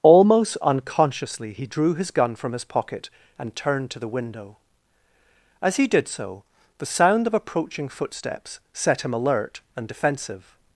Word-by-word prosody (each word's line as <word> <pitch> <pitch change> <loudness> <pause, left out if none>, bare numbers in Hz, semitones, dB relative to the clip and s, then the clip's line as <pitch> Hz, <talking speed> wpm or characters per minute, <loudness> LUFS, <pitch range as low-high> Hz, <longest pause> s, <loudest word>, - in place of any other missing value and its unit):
Almost 210 +7 +9
unconsciously 135 -5 0
he 135 +6 -9
drew 155 +4 +1
his 180 +1 -4
gun 120 -2 +2
from 120 +2 -7
his 120 - -7
pocket - - -5 0.3
and 115 -2 -10
turned 135 -3 -2
to - - -9
the 115 - -7
window. 110 -3 -8 1.0
As 185 +1 +1
he 275 -1 +4
did - - +3
so - - -9 0.4
the - - -7
sound 205 +7 +4
of 230 - -2
approaching 165 -7 -3
footsteps 130 - -8
set - - +1
him - - -5
alert 130 +4 -1
and 120 -3 -8
defensive. 140 -9 -4
140 Hz, 155 wpm, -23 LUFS, 120-175 Hz, 1.0 s, Almost